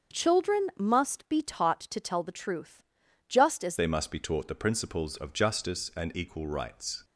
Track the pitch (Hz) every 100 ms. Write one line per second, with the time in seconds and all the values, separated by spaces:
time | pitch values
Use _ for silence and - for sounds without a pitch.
0 | _ - 339 359 359 415 381 - 202 247
1 | 277 - - 311 - - 165 - - 214
2 | - 175 170 - - 170 - - _ _
3 | _ _ _ 247 302 - 180 165 82 78
4 | - 78 - 78 - - 107 113 - 85
5 | 78 - 76 - 107 - 95 87 - -
6 | 82 90 85 80 76 73 60 - - -
7 | _